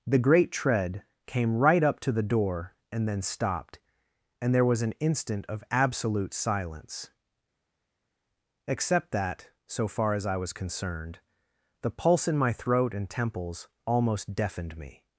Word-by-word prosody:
The 135 +3 +5
great 155 +8 +6
tread 100 -7 0 0.2
came 115 -3 0
right 155 +6 +7
up 145 -2 +3
to 135 - 0
the 110 -2 0
door 100 -5 -1 0.2
and 110 0 -1
then 100 -2 -2
stopped, 95 - -3 0.6
and 125 +1 +2
there 125 0 +6
was 120 -2 +3
an 115 -2 -1
instant 140 -10 -2
of 105 -1 -7
absolute 115 -7 +1
silence, 90 -8 -4 1.6
except 175 -1 +1
that, 95 -4 -4 0.2
so 110 - -2
far 105 0 0
as 105 0 -3
I 95 -2 -1
was 90 -1 -4
concerned, 85 -3 -6 0.6
the - - -1
pulse 170 +1 +3
in 150 - +1
my 125 -4 +3
throat 125 0 +1
and 100 -2 -5
temples 90 -7 -5 0.2
almost 115 -4 0
deafened 90 -6 -4
me. 70 -5 -16
110 Hz, 150 wpm, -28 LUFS, 95-125 Hz, 1.6 s, right